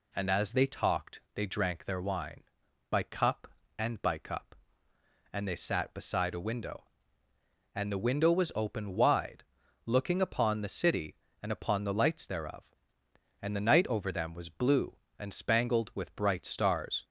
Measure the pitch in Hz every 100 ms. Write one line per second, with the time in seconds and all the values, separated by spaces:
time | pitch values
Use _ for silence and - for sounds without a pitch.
0 | _ - 95 98 104 120 135 - 98 82
1 | - - _ - 104 104 92 85 - 92
2 | 95 92 78 - _ _ _ _ _ 101
3 | - - 120 - - - _ - 113 117
4 | 90 82 - 82 - - _ _ _ _
5 | _ _ _ 101 101 90 - 95 87 -
6 | - 95 90 87 98 120 85 - _ _
7 | _ _ _ _ _ _ _ 101 104 101
8 | 113 143 165 170 175 - 110 113 104 95
9 | 131 120 80 - _ _ _ _ - 123
10 | - 180 185 - 113 107 104 - 170 110
11 | 78 - _ _ 107 107 - 101 101 101
12 | 135 160 - 90 78 - _ _ _ _
13 | _ _ _ _ 101 104 107 151 185 110
14 | 95 85 82 82 85 _ 123 143 80 -
15 | _ _ 101 - - 113 120 117 110 -
16 | 90 - 101 92 - - 101 85 71 -
17 | -